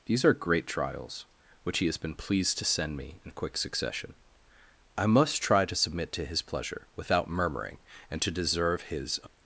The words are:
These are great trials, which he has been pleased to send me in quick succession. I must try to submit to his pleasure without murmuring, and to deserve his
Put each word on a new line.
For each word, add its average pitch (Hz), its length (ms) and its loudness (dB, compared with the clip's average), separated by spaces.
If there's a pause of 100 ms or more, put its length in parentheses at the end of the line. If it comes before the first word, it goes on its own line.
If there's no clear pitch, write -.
These 123 200 2
are 160 80 10
great - 340 2
trials, 67 580 -4 (380)
which - 160 -2
he 92 60 2
has 80 120 0
been 80 180 -6
pleased - 420 0
to - 80 -6
send 78 320 -2
me - 260 -10
in - 80 -14
quick - 260 -6
succession. - 580 -6 (800)
I 98 80 2
must 120 360 6
try 98 240 6
to 90 100 -6
submit 82 380 -2
to 78 120 -4
his 78 160 -4
pleasure - 540 -8
without 87 340 0
murmuring, 76 480 -2 (320)
and 80 120 -4
to 98 100 0
deserve 85 520 0
his 73 360 -4 (260)